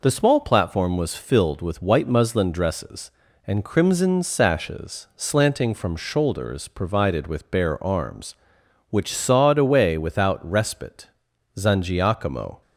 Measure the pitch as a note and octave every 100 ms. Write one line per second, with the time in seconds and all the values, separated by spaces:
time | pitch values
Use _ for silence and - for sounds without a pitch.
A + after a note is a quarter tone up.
0 | C3+ - A3 D4 - A2 E2+ G2+ F2+ F2+
1 | E2 - - B2 E2 D2 E2+ D#2+ F2+ B2+
2 | A#2 A#2+ A#2 A2+ F#2 E2 E2+ - - -
3 | - _ _ _ - G#2 G2+ E3 F3+ F3
4 | F#3 F#3 F3+ - G#2 E2 - - - -
5 | - - - D3 C#3+ C#3 A#2+ G#2+ F#2 D#2+
6 | - D3+ D3+ D2+ A#1 C2+ - - F2 G2+
7 | G2+ E2 D#2 D#2 - F#2+ E2+ D2 F#2 F#2+
8 | A#1+ G1+ - - _ _ _ _ _ G#2+
9 | - - - B2+ C#3+ D3 C3+ C#3+ F#2+ D#2+
10 | D#2 - G2 F2 - G2+ A2 - - -
11 | - _ _ _ _ - G#2 G2 F2 F2+
12 | F#2+ A2+ E2+ B1 G1+ G1+ _